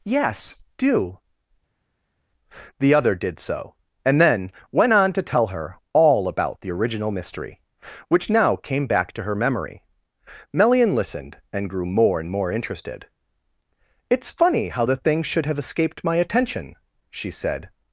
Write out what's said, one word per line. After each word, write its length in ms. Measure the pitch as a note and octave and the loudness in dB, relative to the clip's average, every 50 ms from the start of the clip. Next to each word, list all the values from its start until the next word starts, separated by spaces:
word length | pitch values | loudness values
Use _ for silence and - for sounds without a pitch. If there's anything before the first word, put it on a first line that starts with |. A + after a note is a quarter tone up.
| _ | _
"Yes, 520 | G3 B3 C#4+ C#4+ B2 G#2 - - - - _ - _ _ | -2 0 0 0 0 -2 -2 -6 -6 -6 _ -20 _ _
do." 420 | - B3+ C#4 C4 A#2+ F#2+ F2+ F#2+ - _ _ _ _ _ _ _ _ _ _ _ _ _ _ _ _ _ _ _ _ _ _ _ _ _ _ - - - - _ _ | 0 2 2 4 2 0 -2 -6 -14 _ _ _ _ _ _ _ _ _ _ _ _ _ _ _ _ _ _ _ _ _ _ _ _ _ _ -20 -20 -20 -20 _ _
The 160 | C3+ C#3 C#3+ | 4 4 4
other 220 | D3 C3 A2+ G2 | 6 4 2 0
did 240 | F2 - F#2 - - | 0 -4 -6 -4 -6
so, 340 | - - E2+ C2 - - _ _ _ _ _ _ _ | -6 -6 -6 -6 -8 -14 _ _ _ _ _ _ _
and 140 | C3 C#3 D3+ | 2 4 6
then 320 | E3+ D#3+ A#2+ G2 F#2 F#2 _ - - _ | 6 4 4 2 -2 -8 _ -20 -20 _
went 220 | - D#3 A3 B3 | 2 2 4 4
on 200 | A3+ G#3 F#3+ F#3+ F3+ | 4 4 4 2 0
to 80 | G3 | -4
tell 260 | - - D3 C3+ A2+ G2 | -4 0 0 0 0 0
her 300 | F#2+ E2+ D#2 D2+ - - _ _ | -2 -8 -8 -8 -12 -18 _ _
all 360 | _ D#3 E3 D#3 C3+ G#2+ F#2 F#2 | _ 4 6 6 4 2 0 -2
about 320 | E2 - F2 D2 - _ | -2 -2 -2 -2 -4 _
the 100 | - F#2 | -8 -6
original 400 | F2 F2+ A2 A#2+ A2+ G#2 G#2+ G#2+ | -2 -2 -2 -2 -2 -4 -4 -4
mystery, 500 | G#2 F#2 F2 - - D#2+ C#2 A1 D2+ _ _ _ _ _ - - - - - | -4 -4 -6 -8 -8 -10 -10 -10 -12 _ _ _ _ _ -20 -20 -20 -20 -2
which 240 | _ E3 F3+ - - | _ 0 0 2 2
now 240 | G#3 A3+ G3 C3 G2+ | 2 2 4 2 0
came 320 | - - - C#3 C#3+ C#3+ | -2 -4 -4 -4 -4 0
back 260 | A#2+ G#2 F#2 F#2 - - | 0 0 0 0 -2 -6
to 100 | - F#2 | -8 -6
her 100 | G#2 G#2 | -4 -2
memory. 480 | G2+ A2+ C#3 C3 G2+ D#2+ - - - _ _ _ _ _ _ _ _ _ - - - - _ | -2 0 0 -2 -2 -6 -8 -12 -18 _ _ _ _ _ _ _ _ _ -20 -20 -20 -18 _
Melian 420 | - D3+ G3+ A#3+ B3+ B3+ A#3+ G#3+ D3+ | 2 2 4 4 6 4 4 2 2
listened, 460 | A#2 G2 - - D2+ C2+ C2 - - _ _ | 0 -2 -2 -6 -10 -10 -12 -18 -20 _ _
and 180 | - G2+ G2+ F#2 | -6 -6 -4 -4
grew 160 | G2 F#2 F2 | -4 -4 -4
more 340 | F2+ F#2 A2 A#2 G#2 F#2 E2 | 0 2 4 4 4 4 0
and 100 | E2 E2+ | -4 -4
more 220 | F#2 G2+ F#2+ F2+ | -4 -4 -2 -2
interested. 560 | F#2+ A#2 - - F#2+ - - - A#1+ G1+ - _ _ _ _ _ _ _ _ _ _ _ _ _ _ _ _ _ _ _ _ _ | -4 -4 -4 -6 -8 -8 -8 -10 -12 -12 -16 _ _ _ _ _ _ _ _ _ _ _ _ _ _ _ _ _ _ _ _ _
"It's 200 | B3+ B3+ - - | -2 0 0 -6
funny 380 | - - E4 F4+ D#4 D3+ G#2 F2 | 0 2 2 2 2 0 -2 -2
how 180 | - B2+ A#2 | -2 -2 0
the 120 | A#2+ C3+ | 0 0
thing 260 | C3 _ D#3+ D3+ D#3+ | 0 _ 0 0 0
should 240 | D#3+ - - E3+ C#3+ | -2 -2 -2 -2 -2
have 100 | D3 D3+ | -2 -4
escaped 480 | C#3 C3+ - - - D#3+ D#3 - - - | -4 -4 -4 -2 -2 -2 -2 -4 -4 -4
my 120 | E3 E3 | -2 0
attention," 580 | E3+ F3 F3 - A#3+ B3+ - - F#2+ D2 C2+ - _ _ _ _ _ _ _ | 0 -2 0 0 -2 -2 -2 -6 -8 -10 -10 -18 _ _ _ _ _ _ _
she 220 | - - - F#2+ | -14 -10 -8 -6
said. 400 | - - - E2 C#2+ C#2+ D2+ - _ _ _ _ | -6 -4 -4 -4 -4 -4 -10 -14 _ _ _ _